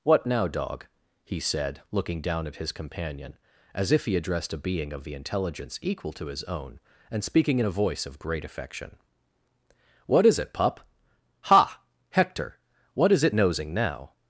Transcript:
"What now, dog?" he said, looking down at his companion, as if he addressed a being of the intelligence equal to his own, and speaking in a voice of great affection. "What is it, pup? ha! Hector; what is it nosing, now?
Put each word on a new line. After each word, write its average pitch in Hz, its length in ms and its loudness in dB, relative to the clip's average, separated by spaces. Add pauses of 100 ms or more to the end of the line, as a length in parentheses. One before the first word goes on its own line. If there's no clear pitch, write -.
"What 156 220 4
now, 120 220 2
dog?" - 400 -4 (360)
he - 160 -4
said, 73 420 -4 (100)
looking 87 300 -2
down 82 260 -2
at 73 80 -8
his 80 160 -6
companion, 73 680 -10 (360)
as 95 180 0
if 147 140 4
he 101 100 2
addressed 85 380 -2
a 80 40 -6
being 76 360 -4
of 71 100 -10
the 73 100 -10
intelligence 73 680 -6
equal 180 320 -6
to 82 140 -8
his 76 180 -8
own, 73 340 -8 (320)
and 110 120 -4
speaking 147 360 2
in 117 60 2
a 104 60 0
voice 92 360 -2
of 67 140 -14
great 80 260 -4
affection. - 520 -12 (1080)
"What 180 200 4
is - 140 6
it, - 140 -8
pup? - 260 0 (600)
ha! - 400 6 (300)
Hector; - 480 -2 (340)
what 185 180 4
is 143 120 4
it 156 100 2
nosing, 85 400 2
now? 78 400 -2 (180)